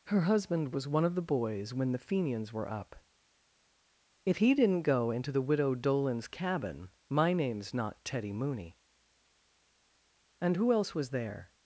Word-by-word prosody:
Her 205 -2 +3
husband 170 -7 +1
was 135 0 -3
one 155 +3 +3
of 175 +1 +1
the 180 - 0
boys 115 - -2
when 130 0 0
the 125 - 0
Fenians 125 - -2
were 110 -2 -5
up. 105 -3 -8 1.3
If 185 - +2
he 225 +7 +7
didn't 205 -11 +4
go 125 -6 +3
into 125 +5 -3
the 135 -1 +2
widow 145 0 +2
Dolan's 130 -2 0
cabin 165 - -4 0.2
my 155 +5 +4
name's 115 - -2
not 115 -4 -4
Teddy 115 -6 -4
Mooney." 105 -6 -5 1.6
"And 175 0 +2
who 235 +5 +4
else 215 -5 +2
was 145 -5 -3
there?" 115 -6 -6
135 Hz, 160 wpm, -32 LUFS, 115-175 Hz, 1.6 s, he